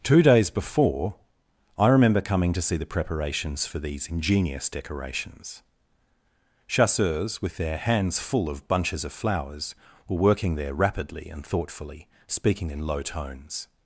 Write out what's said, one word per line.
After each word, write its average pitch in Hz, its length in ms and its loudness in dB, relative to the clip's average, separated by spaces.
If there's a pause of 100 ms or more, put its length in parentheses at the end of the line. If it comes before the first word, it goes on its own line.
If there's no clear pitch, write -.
Two 160 200 8
days 120 260 8
before, 92 640 0 (640)
I 104 100 6
remember 117 340 6
coming 90 320 0
to 90 80 0
see 87 140 -2
the 80 120 -4
preparations 78 800 -4
for - 100 -8
these 73 300 -6
ingenious 82 600 0
decorations. - 960 -10 (1040)
Chasseurs, 101 720 0
with - 180 -4
their 80 200 -2
hands 101 400 0
full 98 320 -2
of 71 180 -8
bunches 90 380 -2
of - 80 -8
flowers, 76 600 -6 (340)
were 92 80 -2
working 95 380 4
there 71 180 -4
rapidly 78 560 -4
and 78 160 -12
thoughtfully, 76 640 -8 (180)
speaking 95 460 -2
in 73 160 -6
low 73 160 -2
tones. 69 640 -10 (180)